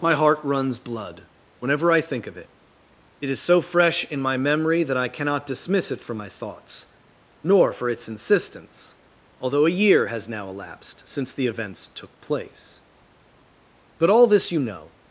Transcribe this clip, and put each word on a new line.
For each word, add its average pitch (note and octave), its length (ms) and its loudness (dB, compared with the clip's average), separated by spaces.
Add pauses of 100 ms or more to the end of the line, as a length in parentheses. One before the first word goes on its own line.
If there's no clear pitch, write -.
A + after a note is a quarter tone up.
My E3 140 2
heart D3+ 260 4
runs C3+ 380 -2
blood G#2+ 460 -10 (340)
whenever D3 320 2
I E3 100 4
think B2+ 240 -6
of F#2+ 100 -12
it; F2+ 140 -18 (720)
it C3+ 100 -6
is C3+ 80 0
so F3 220 4
fresh E3+ 460 2
in C#3 160 -6
my C3 160 -2
memory D#3 440 2
that C3+ 140 -2
I B2+ 140 0
cannot D3 360 -2
dismiss E3+ 460 -2
it B2 80 -6
from A2+ 180 -8
my G#2 140 -10
thoughts, - 560 -12 (580)
nor D#3+ 300 4
for B2 160 -4
its A2+ 180 -4
insistence, - 920 -2 (440)
although C#3 240 2
a F3+ 140 2
year E3 300 6
has G#2+ 200 -6
now G#2 220 -8
elapsed - 580 -14
since C3+ 240 -6
the C3 140 -2
events G#2+ 400 -6
took - 340 -16
place. - 600 -8 (1120)
But E3 140 2
all A#3 160 8
this G3+ 260 4
you E3 60 0
know. F2+ 320 -6 (200)